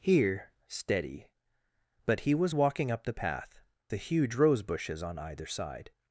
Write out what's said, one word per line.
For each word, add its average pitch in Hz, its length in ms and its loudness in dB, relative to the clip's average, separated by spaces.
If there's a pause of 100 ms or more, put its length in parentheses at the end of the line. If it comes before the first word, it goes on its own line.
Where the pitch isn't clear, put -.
Here, 113 480 4 (160)
steady. 73 600 -4 (760)
But 110 140 2
he 143 120 2
was 160 220 2
walking 143 360 2
up 117 140 -2
the 120 80 -2
path, - 480 -6 (280)
the 107 80 -4
huge 127 400 0
rose 135 280 4
bushes 80 380 -6
on 85 160 -6
either 78 280 -10
side. 69 460 -10 (180)